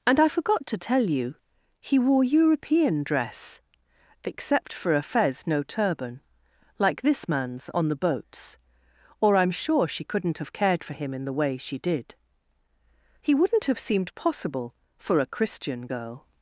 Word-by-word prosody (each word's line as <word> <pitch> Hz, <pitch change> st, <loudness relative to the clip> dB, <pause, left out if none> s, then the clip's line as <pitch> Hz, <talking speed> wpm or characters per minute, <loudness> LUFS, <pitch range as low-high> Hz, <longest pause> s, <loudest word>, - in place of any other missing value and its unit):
And 255 Hz, +5 st, +5 dB
I 310 Hz, -, +8 dB
forgot 340 Hz, +1 st, 0 dB
to 220 Hz, -, -2 dB
tell 245 Hz, -3 st, +1 dB
you, 130 Hz, -2 st, -2 dB, 0.4 s
he 275 Hz, -, +1 dB
wore 265 Hz, +1 st, +5 dB
European 310 Hz, -, +3 dB
dress, -, -, -2 dB, 0.6 s
except 285 Hz, -1 st, -1 dB
for 170 Hz, -, 0 dB
a 145 Hz, -1 st, +2 dB
fez 135 Hz, -2 st, 0 dB
no 150 Hz, -3 st, +1 dB
turban, 140 Hz, -, -3 dB, 0.6 s
like 195 Hz, +3 st, +2 dB
this 290 Hz, -5 st, +2 dB
man's 130 Hz, -5 st, -3 dB
on 170 Hz, -3 st, 0 dB
the 150 Hz, -, -1 dB
boats, 140 Hz, -, -3 dB, 0.6 s
or 210 Hz, -2 st, +5 dB
I'm 180 Hz, -1 st, +4 dB
sure 295 Hz, -, +1 dB
she -, -, -4 dB
couldn't 180 Hz, -6 st, -2 dB
have 150 Hz, -, -8 dB
cared 185 Hz, -6 st, +1 dB
for 150 Hz, -, -9 dB
him 140 Hz, -2 st, -6 dB
in 130 Hz, +1 st, -7 dB
the 135 Hz, -, -4 dB
way 140 Hz, -2 st, -1 dB
she 135 Hz, +1 st, -6 dB
did 160 Hz, -5 st, -3 dB, 1.1 s
he 295 Hz, -, +3 dB
wouldn't 390 Hz, +9 st, +3 dB
have 260 Hz, -4 st, +1 dB
seemed 195 Hz, -5 st, 0 dB
possible, 145 Hz, -, -3 dB, 0.2 s
for 170 Hz, -6 st, +1 dB
a 135 Hz, -, 0 dB
Christian 130 Hz, -, -3 dB
girl. 120 Hz, +1 st, -9 dB
175 Hz, 165 wpm, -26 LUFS, -, 1.1 s, I